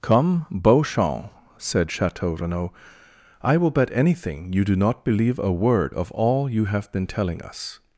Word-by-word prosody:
"Come, 160 +8 +3
Beauchamp," 110 - +2 0.3
said - - 0
Château 85 -2 -3
Renaud, 85 +1 -4 0.7
"I 145 +6 +3
will 170 -1 +2
bet 135 -3 +2
anything 120 - -1
you 100 +2 +1
do 100 -1 +2
not 105 +6 0
believe 115 +1 +1
a 100 - -1
word 115 +7 +1
of 90 - -5
all 130 +5 +1
you 110 -2 0
have 100 0 -4
been 95 -1 -3
telling 90 -3 -4
us. - - -10
110 Hz, 165 wpm, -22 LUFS, 95-130 Hz, 0.7 s, Come